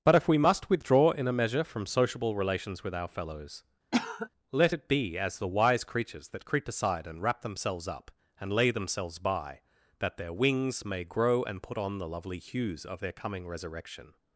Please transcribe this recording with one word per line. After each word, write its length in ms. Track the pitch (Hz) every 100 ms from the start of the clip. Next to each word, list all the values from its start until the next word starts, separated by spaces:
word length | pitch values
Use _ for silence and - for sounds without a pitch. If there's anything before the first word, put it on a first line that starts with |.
But 120 | -
if 120 | 165 -
we 100 | 156
must 300 | 156 196 -
withdraw 420 | 180 - 131 160
in 160 | 160 123
a 60 |
measure 300 | 123 113 127
from 220 | 165 113
sociable 500 | 98 - 123 127 117
relations 480 | 104 95 92 - 92
with 100 | 98
our 140 | 87 87
fellows, 560 | - 80 78 73 - _ _ _ 240 - - 220 _ _
let 240 | 135 165
it 160 | 160 _
be 280 | 139 107 85
as 220 | 95 -
the 80 | 95
wise 380 | 98 117 123
creatures 420 | - 117 110 80 -
that 140 | 101
creep 240 | - 147 -
aside 400 | - 104 85 82
and 140 | 80
wrap 200 | 107 -
themselves 460 | 113 95 107 90 87
up 240 | 73 - _ _ _
and 120 | 98
lay 180 | 104 123
themselves 460 | 113 95 - 87 82
by 440 | 95 92 71 67 _ _ _ _
that 180 | 104 -
their 160 | 87
wings 520 | 87 135 131 131 - 104
may 180 | 92
grow 400 | 85 - 117 123
and 180 | - 95
put 160 | - 113
on 200 | 98 98
the 100 | 82
lovely 320 | 85 92 90
hues 460 | - 123 117 78 -
of 180 | 92
their 120 | 95
coming 340 | - 107 95 87
resurrection. 680 | 85 87 80 - - 64 _ _